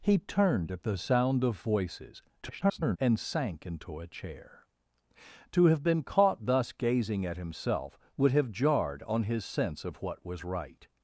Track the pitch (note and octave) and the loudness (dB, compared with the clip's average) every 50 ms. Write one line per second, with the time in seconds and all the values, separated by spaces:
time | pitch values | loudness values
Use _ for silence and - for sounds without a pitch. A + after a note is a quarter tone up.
0 | - G3 G3+ F#3 - - - G3+ G3+ F#3+ C#3+ G2 E2 D#2+ F#2 F2 - A2 G2+ F2+ | 4 4 2 2 2 -2 0 2 2 4 2 0 0 -2 -6 -4 -2 -4 -4 -4
1 | - - B2+ A#2+ B2+ C3 C3+ B2+ B2+ B2 G#2+ F#2 - A2 G#2+ G2+ F#2+ F2+ - - | 0 2 2 2 4 2 2 2 2 0 -2 -2 -2 0 2 2 0 -2 -6 -12
2 | - A#1 - - _ _ _ _ - - - - - G3 - - E3+ B2+ F#2 - | -16 -16 -18 -20 _ _ _ _ -14 -14 -10 0 0 0 0 2 0 0 0 2
3 | C3+ B2 A2+ - - - - D#3+ C#3 G#2+ E2 - - F2 E2+ D#2+ - - D#2 D#2 | 4 2 2 2 0 -6 -4 -4 -4 -4 -6 -8 -8 -8 -8 -8 -8 -10 -10 -10
4 | E2+ E2 - - - F2 D2+ D2+ C#2+ - - - _ _ _ _ _ _ _ _ | -12 -12 -12 -12 -12 -10 -12 -12 -16 -20 -20 -20 _ _ _ _ _ _ _ _
5 | _ _ _ - - - - - - _ - F3 F3 D#3+ D#3+ D3 C#3+ E3 E3 E3 | _ _ _ -20 -20 -20 -20 -20 -20 _ 4 6 6 6 6 6 2 0 0 0
6 | C#3+ - - G3 G3+ G3 F#3+ - A2 B2 B2+ C3 A#2+ - - - A#2+ A#2 B2+ B2+ | -2 0 4 4 4 4 4 0 0 2 2 2 2 -2 -6 -2 0 2 2 2
7 | A2 G#2+ G#2+ G2 F#2+ F2 E2+ E2+ F2 E2+ E2+ - - B2 G#2+ D#2 C2+ C#2 - _ | 0 0 -2 -2 -2 -2 -4 -6 -6 -8 -8 -6 -2 -2 -2 -2 -4 -8 -16 _
8 | _ _ _ - C3+ C#3 B2+ D3 C#3 A#2+ G2 G2+ C3 D3+ D3+ A#2+ E2+ D2 C#2+ C#2+ | _ _ _ 2 2 4 4 2 0 0 -4 0 0 2 2 2 0 -2 -4 -8
9 | - - A2 A#2 G#2+ G2+ A#2 A2+ - - - - B2 G2 D#2 - - F2+ D#2 - | -4 -2 -2 0 0 0 -2 -4 -4 -4 -2 -2 -2 -2 -2 -6 -8 -10 -8 -6
10 | - F#2 E2+ - _ F2 F2+ E2 D#2+ F2 F2+ F2 D#2 D#2 D#2+ _ - _ _ _ | -6 -6 -6 -6 _ -8 -8 -6 -6 -4 -4 -4 -6 -8 -14 _ -20 _ _ _